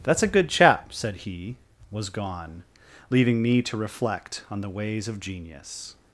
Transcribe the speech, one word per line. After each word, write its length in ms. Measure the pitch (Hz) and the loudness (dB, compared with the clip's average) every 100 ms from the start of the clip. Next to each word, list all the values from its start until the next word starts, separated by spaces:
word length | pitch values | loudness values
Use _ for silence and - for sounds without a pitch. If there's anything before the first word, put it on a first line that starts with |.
"That's 200 | - 165 | 2 2
a 40 | 214 | 4
good 220 | 196 160 | 2 2
chap," 400 | - 170 101 - | 6 8 6 -2
said 260 | - 110 90 | -8 -6 -6
he, 420 | 104 90 92 123 _ _ - | -10 -10 -10 -12 _ _ -10
was 200 | 104 104 | -8 -6
gone, 540 | - 98 90 80 85 - _ - - - | -6 -6 -8 -10 -14 -18 _ -20 -20 2
leaving 320 | 127 123 117 | 4 6 4
me 200 | 117 123 | 4 2
to 140 | 120 110 | 2 -4
reflect 680 | 107 - 117 92 - - - | -6 -2 -2 -2 -8 -14 -8
on 120 | 101 | -8
the 80 | 98 | -6
ways 380 | 95 107 107 107 | -6 -4 -4 -6
of 120 | 104 | -8
genius. 760 | 92 92 82 71 - - - - _ | -10 -10 -12 -16 -16 -14 -16 -18 _